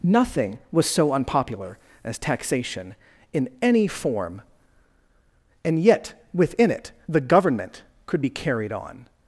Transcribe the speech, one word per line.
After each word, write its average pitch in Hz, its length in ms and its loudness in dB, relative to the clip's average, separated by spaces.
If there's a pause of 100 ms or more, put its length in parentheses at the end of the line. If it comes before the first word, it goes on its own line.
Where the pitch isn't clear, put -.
Nothing 170 560 0 (120)
was 165 180 2
so 151 240 2
unpopular 120 640 -2 (260)
as 113 140 -8
taxation 123 800 -4 (380)
in 147 160 -2 (120)
any 233 260 4
form, 101 540 -6 (1200)
and 160 200 0
yet - 300 4 (200)
within 180 380 2
it - 220 -6 (160)
the 160 120 2
government 135 640 2 (220)
could 156 180 -2
be 135 100 0
carried 113 420 -4
on. 95 340 -12 (220)